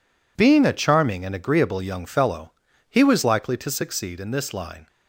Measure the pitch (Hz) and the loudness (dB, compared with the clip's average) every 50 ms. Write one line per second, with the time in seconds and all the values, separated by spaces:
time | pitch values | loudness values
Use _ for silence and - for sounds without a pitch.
0 | _ _ _ _ _ _ _ - 208 262 302 302 269 151 113 - - - 147 160 | _ _ _ _ _ _ _ 2 4 6 6 6 4 2 0 0 0 2 2 4
1 | 156 123 95 90 90 95 98 95 92 131 147 170 135 90 98 95 92 95 92 90 | 2 0 -2 -4 -6 -8 -8 -6 -4 0 2 2 2 0 -2 -6 -6 -6 -8 -8
2 | 85 - - 147 135 113 85 80 78 - _ _ _ _ _ _ _ _ _ 233 | -10 -4 -2 0 0 0 -2 -6 -12 -18 _ _ _ _ _ _ _ _ _ 4
3 | 277 277 254 - - 120 110 107 - - 127 - - 147 - - - - - - | 4 4 4 2 2 2 0 0 0 -4 -6 -6 -6 -10 -8 -8 -8 -8 -8 -10
4 | - 92 87 87 95 104 123 143 - - - 95 87 80 82 - - _ _ _ | -8 -10 -10 -10 -10 -6 -6 -6 -6 -8 -10 -10 -10 -12 -14 -18 -20 _ _ _
5 | _ | _